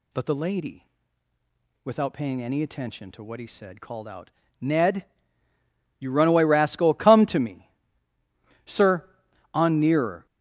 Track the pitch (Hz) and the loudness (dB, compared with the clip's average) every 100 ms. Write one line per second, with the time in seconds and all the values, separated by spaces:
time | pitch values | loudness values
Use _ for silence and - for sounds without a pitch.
0 | _ - 127 143 165 196 143 90 _ _ | _ -8 -4 -4 -4 -6 -8 -14 _ _
1 | _ _ _ _ _ _ _ _ 135 127 | _ _ _ _ _ _ _ _ -10 -6
2 | 139 - 143 131 120 139 151 - 123 - | -6 -4 -6 -6 -6 -6 -6 -8 -10 -10
3 | 95 - 107 117 117 - 101 90 - 117 | -16 -16 -14 -14 -14 -16 -18 -18 -14 -14
4 | 107 95 87 _ _ _ 131 156 175 196 | -12 -16 -18 _ _ _ -2 2 2 0
5 | - _ _ _ _ _ _ _ _ _ | -12 _ _ _ _ _ _ _ _ _
6 | 131 135 165 165 160 151 151 - 170 151 | -4 2 4 4 4 2 0 2 0 4
7 | 208 220 214 165 113 92 _ _ _ _ | 6 8 6 0 -4 -8 _ _ _ _
8 | _ _ _ _ _ _ - - 196 180 | _ _ _ _ _ _ -10 2 2 2
9 | - _ _ _ _ - 165 156 151 160 | -6 _ _ _ _ 0 2 2 2 2
10 | 113 87 _ _ | -2 -8 _ _